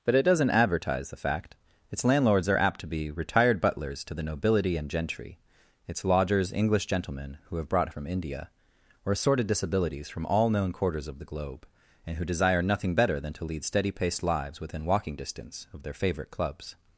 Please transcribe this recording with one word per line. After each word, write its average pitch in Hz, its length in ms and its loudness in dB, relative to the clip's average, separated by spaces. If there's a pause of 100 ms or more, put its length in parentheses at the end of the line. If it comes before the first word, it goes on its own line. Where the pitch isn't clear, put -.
But 120 120 2
it 135 80 6
doesn't 160 260 4
advertise 85 640 2
the - 40 -10
fact, - 400 -4 (360)
its - 140 -6
landlords 117 440 4
are 98 80 4
apt 95 220 2
to - 80 -10
be 78 240 -4
retired 95 500 2
butlers 69 440 -2
to - 80 -10
the 78 100 -4
nobility 87 540 2
and 76 120 -4
gentry, 80 500 -6 (480)
its - 180 -8
lodgers 95 460 4
English 107 360 2
gentlemen 69 500 -4 (120)
who 85 80 -4
have 80 120 -6
brought 90 200 2
from 71 180 -8
India, 76 440 -4 (540)
or 98 80 0
assorted 127 340 2
disabilities 85 640 -2
from 82 180 -6
all 113 220 4
known 101 240 2
quarters 78 360 -2
of 69 100 -10
the 85 60 -10
globe, 73 420 -8 (400)
and 82 120 -4
who 87 60 -2
desire 90 380 4
nothing 92 320 0
better 82 260 2
than 73 140 -6
to - 100 -10
lead 78 200 -6
steady 98 280 0
paced - 320 -2
lives 78 360 -2
within 78 260 -6
walking 87 300 0
distance - 580 -12
of 73 80 -14
their 71 120 -8
favourite 82 360 -2
clubs. - 460 -6 (220)